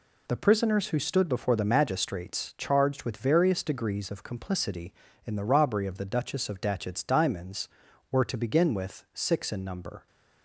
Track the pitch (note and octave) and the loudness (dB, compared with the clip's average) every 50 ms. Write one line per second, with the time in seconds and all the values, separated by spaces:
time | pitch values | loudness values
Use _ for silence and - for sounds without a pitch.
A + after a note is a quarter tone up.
0 | _ _ _ _ _ - B2 - - G3+ A3 G#3+ A#3+ A3 G#3+ G#3 - - - D3 | _ _ _ _ _ -4 -4 2 4 4 4 6 4 2 2 2 0 0 -2 -2
1 | - - - F#3+ F#3 D#3+ C3+ A#2+ - C3 A#2+ G#2 G2+ G#2 A2+ C3+ D3+ B2+ G2 - | -2 2 2 2 2 2 0 0 2 2 2 2 4 4 4 4 4 4 0 -4
2 | - - - F2+ F2 - - - - - - - - - C#3+ C#3 C#3 C#3+ C#3+ - | -2 -4 -4 -6 -6 -6 -8 -8 -8 -8 -10 -12 -2 2 4 4 4 2 0 -2
3 | - A#2+ G#2+ - A2+ C3 D3+ E3+ F3+ F#3 F3+ - - - C#3+ B2 A#2 G#2+ G2 G2+ | -6 -6 -6 -2 0 4 4 6 4 4 2 0 -2 -4 -4 -2 -2 -2 -2 -2
4 | G2 - G#2 - _ - B2 A#2+ - - G3 - - - F2 F2+ E2+ F#2+ _ _ | -4 -6 -8 -10 _ -8 -8 -8 -4 -4 -4 -2 -2 -4 -4 -6 -8 -10 _ _
5 | - - _ _ _ - G#2+ G#2 G2+ A2 C3 D3+ D#3 C3 A2+ G2+ G2 G2 F#2+ F#2+ | -20 -20 _ _ _ -6 -4 -4 0 2 4 4 4 2 2 -2 -2 -2 -4 -6
6 | G2+ G2 - B2 A#2+ - - C3 - - G2+ F#2 - G#2 G2+ F#2 - F#2+ F2+ - | -6 -2 -2 -2 -2 -2 -6 -6 -6 -6 -6 -2 -2 -2 -2 -2 -4 -6 -8 -8
7 | - - B2+ D3 E3 D3 G#2 F2 F2 F#2 F#2+ - - _ _ _ _ - _ _ | -2 0 2 2 2 2 0 -4 -8 -10 -10 -10 -10 _ _ _ _ -20 _ _
8 | _ _ - C3 B2 - - A2 A#2 A2 B2 D#3+ F3 E3 A2+ G2 F#2 F#2+ - - | _ _ 2 2 2 2 0 -4 -2 2 2 4 4 4 2 0 -2 -4 -8 -14
9 | _ _ _ - - - E3+ D#3 - - A2 F#2+ F#2+ F#2+ F2+ F2+ F2 F2+ - - | _ _ _ -8 0 0 0 0 0 -6 -6 -6 -4 -6 -6 -8 -8 -10 -12 -12
10 | _ _ _ _ _ _ _ _ | _ _ _ _ _ _ _ _